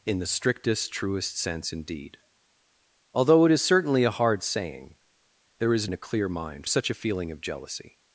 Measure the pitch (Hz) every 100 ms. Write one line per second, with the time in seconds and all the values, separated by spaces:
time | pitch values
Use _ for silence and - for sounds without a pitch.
0 | - 95 87 - 127 - - 110 - -
1 | 98 98 - - 92 82 - 85 78 80
2 | 73 - _ _ _ _ _ _ _ _
3 | _ 123 131 160 165 156 - 185 156 135
4 | 120 107 117 104 - 110 87 67 67 -
5 | _ _ _ _ _ _ 117 117 104 92
6 | - 113 98 85 80 73 - 135 - 117
7 | 110 92 85 76 87 73 67 - - _
8 | _